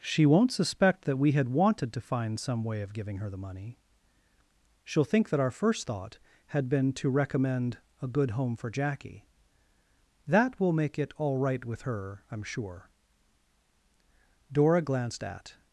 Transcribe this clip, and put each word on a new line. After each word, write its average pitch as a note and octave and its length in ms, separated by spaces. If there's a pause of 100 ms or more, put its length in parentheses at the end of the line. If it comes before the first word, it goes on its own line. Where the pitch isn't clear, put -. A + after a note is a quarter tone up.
"She - 220
won't F#3 260
suspect - 540
that C3+ 140
we C#3+ 140
had C#3 160
wanted D#3 440
to A2+ 80
find A2+ 380
some A#2 240
way A2 180
of G2+ 140
giving G#2 220
her G#2 120
the F#2+ 80
money. F#2+ 400 (1040)
She'll D3+ 220
think A3 240
that D3 100
our C3 120
first - 360
thought G#2 340 (280)
had C3+ 220
been C3+ 240
to C#3 160
recommend C3 680 (220)
a C3+ 60
good C3 240
home A#2+ 240
for A2+ 160
Jackie. C3 560 (1000)
That A3+ 360
will F3+ 120
make D#3 260
it C#3 180
all C#3+ 200
right C3 280
with A#2 160
her, G2+ 500
I'm G#2+ 120
sure." F#2 460 (1600)
Dora D#3 280
glanced B2+ 400
at F#2+ 360 (160)